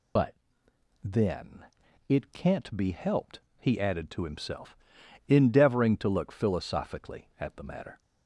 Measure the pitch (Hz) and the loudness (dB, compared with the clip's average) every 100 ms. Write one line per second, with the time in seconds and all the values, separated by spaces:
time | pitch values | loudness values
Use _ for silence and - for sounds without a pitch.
0 | _ 110 76 _ _ _ _ _ _ _ | _ -2 -2 _ _ _ _ _ _ _
1 | 101 113 101 67 - - - _ _ _ | -4 0 0 -2 -12 -20 -20 _ _ _
2 | - 139 - - 175 190 - 98 95 - | 0 0 0 -2 0 0 -4 -4 -4 -2
3 | 196 180 - - _ _ 139 110 101 85 | -2 -4 -4 -20 _ _ -2 0 -2 -2
4 | 78 - 80 76 - 69 - - _ - | -6 -8 -8 -8 -10 -12 -14 -20 _ -20
5 | - - - 143 131 123 143 123 113 104 | -20 -20 2 6 6 6 6 4 2 2
6 | 104 92 76 - 107 90 - 85 - - | 0 -2 -4 -4 -2 -2 -4 -6 -6 -12
7 | - 60 _ _ 73 - 67 65 - - | -14 -18 _ _ -12 -10 -14 -14 -16 -20
8 | _ _ | _ _